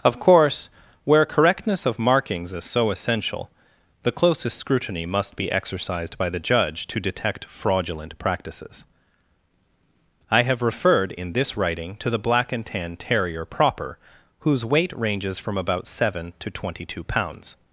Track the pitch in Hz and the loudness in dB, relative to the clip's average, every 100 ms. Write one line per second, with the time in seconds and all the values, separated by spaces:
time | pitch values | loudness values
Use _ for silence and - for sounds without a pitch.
0 | 123 120 - 175 147 - - - - _ | 2 4 8 8 8 2 -8 -14 -20 _
1 | - 151 151 - 160 190 - 190 127 113 | 4 4 4 4 4 4 -2 0 -2 0
2 | 113 131 - 92 87 90 - 120 113 92 | 2 2 2 -6 -4 -8 -2 0 0 0
3 | - 113 - 85 90 _ _ _ _ _ | -2 -2 -2 -8 -10 _ _ _ _ _
4 | - - 175 156 117 - - 131 - 87 | -4 2 2 2 -4 -6 0 0 0 -6
5 | 85 98 101 - 95 95 - 92 - 87 | -2 -2 -2 -4 -2 -2 -2 -6 -4 -4
6 | 82 - 92 87 - 123 80 80 - 113 | -4 -2 -2 -2 2 2 2 -2 -6 -4
7 | 95 - 107 - - - 107 95 87 80 | -4 -2 -4 -4 -14 -2 2 2 0 -6
8 | 78 - 98 87 - - - - - _ | -10 -2 -2 -2 -6 -12 -14 -16 -20 _
9 | _ _ _ _ _ _ _ _ _ _ | _ _ _ _ _ _ _ _ _ _
10 | _ _ _ 110 123 123 120 - 185 139 | _ _ _ 2 4 0 0 2 4 4
11 | 95 - 90 104 139 113 90 85 82 101 | 2 -4 -4 -2 -2 0 -2 -2 -8 -6
12 | 127 113 117 120 120 117 110 98 85 85 | -2 -2 2 0 0 -6 -6 -6 -6 -8
13 | - 113 90 82 82 - 147 - 67 - | 0 0 0 -4 -8 2 2 2 -10 -10
14 | - - _ _ 156 135 113 147 180 - | -20 -20 _ _ 0 0 2 0 0 -2
15 | 110 101 98 95 - 98 90 90 - - | -2 -2 -4 -4 -4 -2 -2 -2 -4 -2
16 | 110 92 85 - 107 - 92 - 90 - | -2 -2 -10 -10 -10 -6 -8 -8 -10 -10
17 | 82 - 90 73 - - _ | -4 -2 -2 -8 -16 -20 _